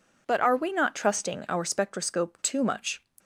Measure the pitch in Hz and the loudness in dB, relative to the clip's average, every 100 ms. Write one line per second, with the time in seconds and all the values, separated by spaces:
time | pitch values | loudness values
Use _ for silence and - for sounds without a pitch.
0 | _ _ - 240 247 254 320 381 - - | _ _ 0 2 4 4 2 0 0 2
1 | 208 208 - - - 175 170 - 196 - | 0 0 -4 -6 -4 -2 -2 -2 -2 -4
2 | - 175 170 _ - 269 226 - - - | -4 -2 -2 _ -4 0 0 -2 -6 -8
3 | _ _ | _ _